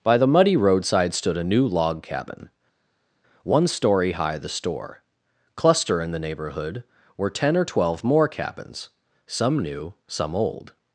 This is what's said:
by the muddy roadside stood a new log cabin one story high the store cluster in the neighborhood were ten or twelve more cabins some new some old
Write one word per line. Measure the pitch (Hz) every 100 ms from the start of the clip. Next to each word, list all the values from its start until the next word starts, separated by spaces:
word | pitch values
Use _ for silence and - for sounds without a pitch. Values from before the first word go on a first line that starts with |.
by | 113 120
the | 131
muddy | 160 196 170
roadside | 101 95 90 98 90
stood | - 98 85
a |
new | 87 110 131
log | 87 82 80
cabin | - 69 - - - _ _ _ _ _ _ _ _ _
one | 85 135 170
story | - 113 98 90
high | 82 78 78
the | 76
store | - 92 71 - - _ _ _ _ _
cluster | - 165 160 - 87
in | 82
the | 82
neighborhood | 78 78 76 73 76 110 - _ _ -
were | 98
ten | - 139 175
or |
twelve | 175 117 87 85
more | 117 151 151
cabins | - - - - - - _ _ _ _
some | - 117 156
new | 80 71 80 - _
some | - 78
old | 87 107 - - _ _